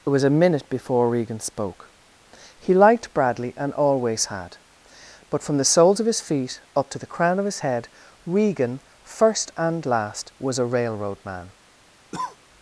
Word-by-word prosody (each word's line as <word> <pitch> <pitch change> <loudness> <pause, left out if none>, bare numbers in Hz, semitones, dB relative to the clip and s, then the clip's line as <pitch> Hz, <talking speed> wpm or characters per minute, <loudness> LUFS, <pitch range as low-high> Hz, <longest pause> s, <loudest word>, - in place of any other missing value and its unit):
It - - -3
was 140 -1 +2
a 140 - +5
minute 155 -2 +3
before 125 -2 0
Regan 115 -1 -3
spoke. - - -8 0.6
He 185 - +1
liked 210 +5 +6
Bradley 120 0 -1
and 140 0 -4
always 125 -6 +1
had; 95 -4 -12 0.7
but - - -3
from 150 - -1
the 135 -1 +4
soles 180 +4 +7
of 225 - -1
his 225 -1 +1
feet 135 -5 -4 0.2
up 140 -1 0
to - - -9
the - - -15
crown 175 +1 +1
of 200 - -1
his 205 -1 -4
head, 125 -5 -4 0.4
Regan, 170 - 0 0.2
first 220 -1 +1
and 165 -1 -2
last, 110 -5 -3
was 130 0 -3
a 125 - +1
railroad 110 -5 -4
man. 95 -1 -12
135 Hz, 165 wpm, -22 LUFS, 120-170 Hz, 0.7 s, soles